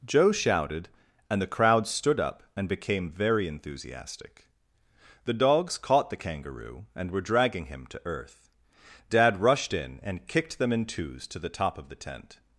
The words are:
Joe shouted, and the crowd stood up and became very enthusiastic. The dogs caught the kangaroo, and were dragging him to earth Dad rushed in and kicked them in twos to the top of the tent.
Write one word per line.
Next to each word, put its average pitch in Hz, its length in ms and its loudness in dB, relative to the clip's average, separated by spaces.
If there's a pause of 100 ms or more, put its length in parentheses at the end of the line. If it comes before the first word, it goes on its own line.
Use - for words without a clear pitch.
Joe 165 260 6
shouted, 82 580 0 (400)
and 101 120 2
the 95 60 0
crowd 113 400 4
stood - 320 0
up 76 240 -4 (120)
and 98 120 -2
became 92 440 -2
very 104 360 0
enthusiastic. 67 1000 -12 (800)
The 120 80 0
dogs 143 440 4
caught 135 320 2
the 95 80 -6
kangaroo, 67 680 -10 (100)
and 90 160 -6
were 95 100 -2
dragging 104 460 0
him 67 220 -14
to - 160 -14
earth - 460 -10 (600)
Dad 113 300 4
rushed 123 340 2
in 65 300 -6
and 92 240 -8
kicked - 320 -4
them 120 120 2
in 113 140 0
twos 67 400 -8
to - 140 -12
the 82 80 -6
top 95 300 -4
of 71 100 -16
the 69 80 -16
tent. - 420 -14 (200)